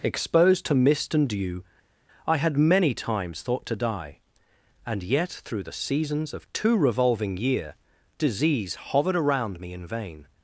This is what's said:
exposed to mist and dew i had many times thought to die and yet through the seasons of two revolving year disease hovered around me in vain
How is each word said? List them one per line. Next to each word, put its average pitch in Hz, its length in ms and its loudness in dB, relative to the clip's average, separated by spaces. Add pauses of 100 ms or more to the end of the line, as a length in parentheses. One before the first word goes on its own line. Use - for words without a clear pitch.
exposed 170 600 4
to 143 100 2
mist 135 380 4
and 151 160 2
dew 92 340 -2 (640)
i 160 100 2
had 147 200 0
many 160 380 4
times 95 480 -4
thought - 240 -4
to 113 100 -4
die 98 420 -4 (680)
and 110 160 -4
yet 135 280 0
through - 340 -8
the - 80 -10
seasons 147 600 -4
of - 200 -12
two 233 240 0
revolving 117 600 2
year 101 380 -2 (440)
disease 120 580 0
hovered 160 400 0
around 131 440 0
me 87 120 -8
in 90 140 -10
vain 85 400 -8 (180)